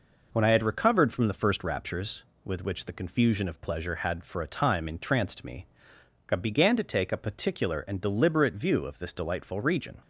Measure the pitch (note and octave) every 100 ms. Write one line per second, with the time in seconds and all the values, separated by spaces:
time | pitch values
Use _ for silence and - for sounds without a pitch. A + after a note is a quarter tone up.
0 | _ _ _ A2+ A2 A2+ A2 - A3 A3
1 | C#3 - A2 - G#2+ F#2+ E2+ C#2+ - F2
2 | G2+ - - _ - F2+ F#2 - - -
3 | F#2+ - A#2 G2+ F#2+ E2+ - E2 E2+ E2
4 | F2 E2+ - F2+ D#2 - C#3+ F#2 D#2+ D#2+
5 | - C3 G2 - - B1+ - _ - -
6 | _ _ - F#2+ A2 G#2+ F#3 A#3 - G2+
7 | F#2+ G#2 A2 - - - G2 D#2 - G2
8 | G2+ G2+ E3 D#3 C#3 G#2 D#3+ B2+ C#2 -
9 | F2 - D#2+ F2 - F#2+ B2+ F3 - -